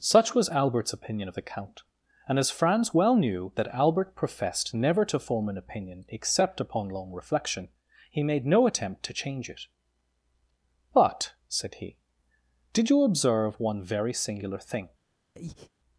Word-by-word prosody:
Such 225 +1 +6
was 235 -6 +3
Albert's 130 -5 0
opinion 105 -3 -7
of 90 - -13
the - - -7
count, - - -12 0.5
and 135 - +1
as 135 0 +3
Franz 195 +5 +2
well 215 +10 +6
knew 95 - 0
that - - 0
Albert 165 +10 +2
professed - - -3
never 155 - +2
to 155 -7 -1
form 110 -5 -3
an 95 - -7
opinion 95 -2 -12
except 185 +11 +1
upon 110 -3 -4
long 95 -1 -9
reflection, 90 - -4 0.4
he 150 - -2
made 145 -2 0
no 225 - +6
attempt 100 - -2
to - - -6
change 135 -3 -6
it. - - -13 1.3
"But," - - +4
said 65 +1 -3
he, - - -13 0.8
"did 230 0 +3
you 285 0 +6
observe 120 - +2
one 110 -3 -3
very 105 +6 -3
singular 100 -3 -4
thing?" - - -8
125 Hz, 155 wpm, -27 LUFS, -, 1.3 s, Such